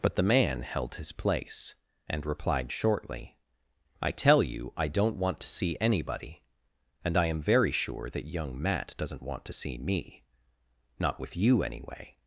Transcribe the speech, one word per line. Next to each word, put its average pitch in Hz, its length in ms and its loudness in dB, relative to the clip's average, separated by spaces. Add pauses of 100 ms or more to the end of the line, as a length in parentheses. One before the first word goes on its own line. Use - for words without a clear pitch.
But - 140 2
the 92 80 2
man 95 400 4
held 64 340 -4
his - 160 -4
place, - 640 -2 (320)
and 76 180 -4
replied 76 460 0
shortly, - 640 -2 (640)
"I - 100 0
tell 139 300 6
you 60 360 -4
I 80 100 0
don't 98 300 2
want 92 240 0
to - 60 0
see 85 320 0
anybody, 78 640 -2 (600)
and 85 140 0
I 85 100 4
am 80 140 0
very 104 300 4
sure 58 380 -4
that - 160 -6
Young 76 340 -4
Matt 82 380 -2
doesn't 71 240 -4
want 65 240 -8
to - 80 0
see 64 260 0
me, 80 460 -2 (760)
not 76 200 0
with 67 160 -6
you, 107 280 4
anyway." - 520 -8 (100)